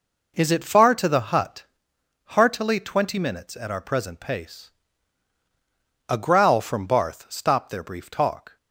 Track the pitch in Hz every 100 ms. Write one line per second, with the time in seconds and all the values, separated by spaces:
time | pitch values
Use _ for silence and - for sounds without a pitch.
0 | _ _ _ - 156 165 - 208 233 233
1 | 175 143 113 156 95 - _ _ _ _
2 | _ _ _ - 233 240 220 214 - 196
3 | 202 202 156 90 - - 110 95 - 131
4 | 95 87 - 113 82 - - _ _ _
5 | _ _ _ _ _ _ _ _ _ _
6 | - 123 123 180 196 117 - 110 95 123
7 | 82 - - - - 135 - 98 82 90
8 | - - 139 - - _ _